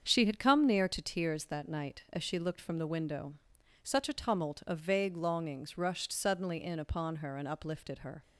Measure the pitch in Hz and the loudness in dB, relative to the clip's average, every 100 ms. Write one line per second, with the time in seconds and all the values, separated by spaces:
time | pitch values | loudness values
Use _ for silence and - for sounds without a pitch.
0 | - - 214 214 254 285 285 202 185 - | 4 4 4 4 6 8 8 6 4 0
1 | - - 165 156 - 147 147 156 143 - | -4 -2 0 -2 -4 -6 -4 -4 -4 -8
2 | - 175 - 175 170 175 - 165 160 165 | -6 -4 -2 0 0 -2 -4 -2 0 0
3 | 156 147 147 147 _ - _ _ - 269 | -2 -4 -6 -12 _ -20 _ _ 0 0
4 | 285 277 - 196 151 - - 165 165 196 | 0 -4 0 2 0 -4 -6 -4 2 2
5 | 196 170 170 170 160 135 - - 180 180 | 2 0 0 0 -2 -6 -10 -2 -2 -2
6 | - - 202 185 185 165 175 165 151 175 | -6 0 0 0 -2 -4 -4 -4 -4 -2
7 | 160 160 151 139 143 156 156 156 - 131 | -2 -4 -4 -4 -4 -4 -4 -6 -6 -8
8 | 135 143 _ | -10 -12 _